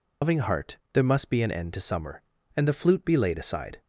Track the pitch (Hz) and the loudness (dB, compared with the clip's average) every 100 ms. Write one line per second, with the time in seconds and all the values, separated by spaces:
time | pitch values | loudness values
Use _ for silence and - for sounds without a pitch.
0 | _ _ 151 165 110 80 - - _ - | _ _ 0 0 0 -2 -4 -18 _ 2
1 | 131 135 - 120 113 90 85 95 - 90 | 4 2 0 0 0 -2 -6 -6 -4 -4
2 | 76 - _ _ _ - 147 139 175 185 | -6 -12 _ _ _ 0 0 2 2 2
3 | - 160 95 80 - 78 55 - | 2 2 2 0 -4 -6 -8 -14